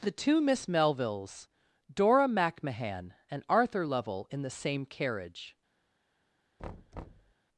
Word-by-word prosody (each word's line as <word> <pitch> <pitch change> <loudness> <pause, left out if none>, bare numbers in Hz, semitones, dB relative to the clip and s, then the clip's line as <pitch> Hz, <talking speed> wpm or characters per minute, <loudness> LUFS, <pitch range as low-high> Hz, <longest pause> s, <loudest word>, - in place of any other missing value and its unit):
The 205 - -1
two 300 +8 +2
Miss 270 -4 +1
Melvilles, 130 - -1 0.5
Dora 240 - +6
Macmahon, 130 - -3 0.2
and 140 -1 -9
Arthur 220 -6 +3
Lovell 125 - -5
in 140 0 -7
the 130 - -6
same 140 0 -4
carriage. 105 - -7
140 Hz, 105 wpm, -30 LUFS, -, 0.5 s, Dora